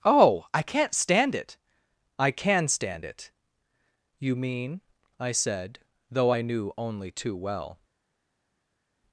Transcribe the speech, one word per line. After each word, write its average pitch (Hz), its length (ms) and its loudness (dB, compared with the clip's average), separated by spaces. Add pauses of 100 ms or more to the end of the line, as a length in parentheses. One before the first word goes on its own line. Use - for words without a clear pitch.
"Oh, 185 500 6
I 156 80 0
can't 285 340 -2
stand 214 400 2
it! - 220 -10 (600)
I 139 140 2
can 180 360 0
stand 87 380 -4
it!" - 280 -14 (880)
"You 131 160 0
mean...?" 127 460 -6 (380)
I 123 140 -4
said, 101 460 -4 (320)
though 123 200 4
I 117 140 2
knew 117 340 -4
only 107 340 -8
too 107 240 -6
well. 92 440 -8 (1300)